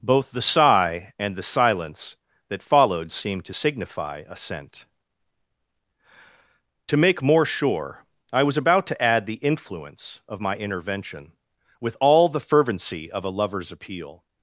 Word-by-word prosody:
Both 135 +1 +1
the 125 0 -6
sigh 85 -4 +5
and 100 -1 -4
the 95 - -9
silence 100 - -1 0.3
that - - -8
followed 80 -2 +3
seemed 95 -2 -4
to - - -9
signify 75 - -4
assent. - - -8 2.0
To 145 - +1
make 175 -1 +4
more 155 +3 +4
sure, - - -3 0.3
I 130 +3 +2
was 145 +1 0
about 175 +5 +3
to - - -6
add 115 -3 +3
the 110 0 -9
influence 145 - -6
of 105 0 -12
my 100 -1 -3
intervention, 100 -6 -8 0.5
with 115 -1 -6
all 155 +5 +6
the 155 -3 -5
fervency 110 - 0
of - - -7
a 95 - -4
lover's 100 -2 -5
appeal. 85 -4 -14
105 Hz, 140 wpm, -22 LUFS, 90-140 Hz, 2.0 s, all